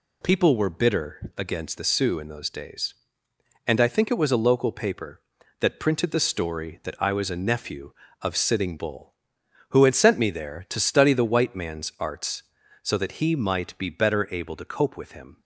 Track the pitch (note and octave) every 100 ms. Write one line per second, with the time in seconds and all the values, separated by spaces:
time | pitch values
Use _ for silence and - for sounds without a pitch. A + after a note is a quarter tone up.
0 | _ _ - F#3 F3 A#2 G2 D#2+ A#2+ G2+
1 | D2 - - - F2+ E2+ D#2+ - E2 -
2 | C3 E2+ D2+ D2 D2+ D#2 D2 - - -
3 | _ _ _ _ _ _ - A2+ A#2+ -
4 | A3 A3+ D3 B2 A2+ B2 A#2+ - G#2+ -
5 | D2+ - _ _ _ _ G#2 - - D#3+
6 | E3 E3 - - E2+ E2 D#2+ E2 - -
7 | G2 G2+ F#2 F2+ G2 A#2+ - C#2+ C#2 _
8 | - _ F#2 - - A2 F#2 D#2+ D#2+ C2
9 | - _ _ _ _ _ _ C3+ C3+ B2
10 | - G#2 A2 D#2+ D2+ D#2 F#2 G#2+ - C#3+
11 | C#3 B2+ A2+ A#2 B2+ F#2+ E2 D#2 D#2 _
12 | D#2+ D2 - - _ _ _ _ - G2+
13 | F#2+ - D#3+ D#3 G2+ F#2 F2+ - F#2 D#2
14 | G#2+ G#2 G2 F2+ E2 D#2+ F2 - C#3+ -
15 | D2 - C2+ D#2+